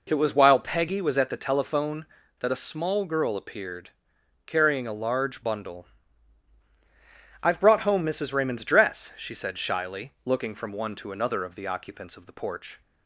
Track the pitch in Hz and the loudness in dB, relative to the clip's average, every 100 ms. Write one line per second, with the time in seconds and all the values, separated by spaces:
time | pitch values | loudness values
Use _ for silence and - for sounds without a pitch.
0 | - 151 139 113 139 135 - 170 165 196 | -2 2 2 8 8 8 4 -2 0 0
1 | 165 135 131 120 - 139 131 147 151 151 | 0 2 0 -2 0 0 0 -2 -2 -6
2 | 156 - _ _ 127 127 - 156 175 202 | -12 -20 _ _ -4 -2 -4 -4 -2 -2
3 | 185 160 131 101 - 107 95 90 87 _ | 0 0 0 -2 -6 -10 -10 -10 -14 _
4 | _ _ _ _ - 160 156 139 120 107 | _ _ _ _ -4 2 2 2 -4 -4
5 | 113 127 135 - 117 107 95 87 - _ | -2 0 -2 -4 -4 -4 -6 -12 -16 _
6 | _ _ _ _ _ _ _ _ _ _ | _ _ _ _ _ _ _ _ _ _
7 | - - - - 170 175 202 214 208 196 | -20 -20 -20 -2 -2 6 6 6 4 2
8 | 156 151 139 139 131 117 - 175 196 - | 0 -2 -2 0 -2 -4 4 4 4 0
9 | - - - 117 98 92 - 92 90 95 | -12 -12 -12 -6 -6 -6 -2 -2 -2 -8
10 | 131 _ - 127 113 104 107 101 110 101 | -10 _ -2 0 -2 -6 -8 -4 -4 -6
11 | 104 98 120 107 90 92 95 92 - - | -8 -2 0 0 -4 -6 -6 -6 -8 -14
12 | 90 - 90 - 107 87 - - _ _ | -14 -14 -18 -10 -8 -8 -14 -20 _ _